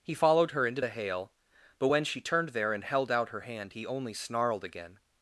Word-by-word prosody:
He 165 - -5
followed 165 +1 +6
her - - +2
into 125 +4 -2
the 125 -3 0
hail, 95 -4 -5 0.5
but 130 - +3
when 150 +2 +5
she 145 -3 -2
turned 165 +3 +1
there 110 -4 0
and 100 -1 -6
held 135 +4 0
out 120 -1 +2
her - - -8
hand, 105 -6 -10
he 110 +3 -9
only 125 -4 -6
snarled 115 -1 -1
again. 85 +3 -12
120 Hz, 230 wpm, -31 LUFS, 105-135 Hz, 0.5 s, followed